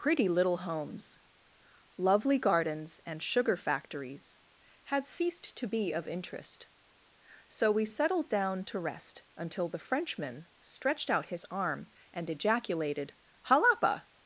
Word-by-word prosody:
Pretty 295 -7 +4
little 180 0 +3
homes, 165 -4 -4 0.8
lovely 205 +9 +4
gardens 160 -7 +1
and 160 -1 -8
sugar 245 +7 +3
factories 140 -4 -4 0.5
had 280 -1 0
ceased 345 +4 0
to 245 - -4
be 215 -2 -1
of 160 +1 -3
interest, 180 +1 -6 0.8
so 220 - +3
we 215 +1 +3
settled 305 +9 +2
down 190 -3 0
to 195 +1 -5
rest 160 -5 -4
until 170 +1 -3
the 175 - -6
Frenchman 165 - -3
stretched 275 +3 0
out - - +2
his 175 -1 -1
arm 185 0 -3 0.2
and 170 -2 -5
ejaculated 160 -5 0 0.3
"Jalapa!" 485 -1 +6
185 Hz, 125 wpm, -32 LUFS, 160-240 Hz, 0.8 s, Jalapa